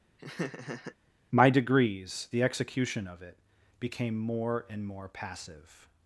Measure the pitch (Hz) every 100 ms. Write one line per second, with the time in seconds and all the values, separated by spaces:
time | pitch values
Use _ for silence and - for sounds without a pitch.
0 | _ _ 160 - 139 - - 123 - -
1 | _ _ _ 120 131 131 120 135 120 95
2 | 92 - - 120 123 - 123 - 127 117
3 | 95 87 87 - _ _ _ _ 123 -
4 | 120 110 113 117 117 117 - 107 101 98
5 | 95 - 98 95 - 78 76 - - _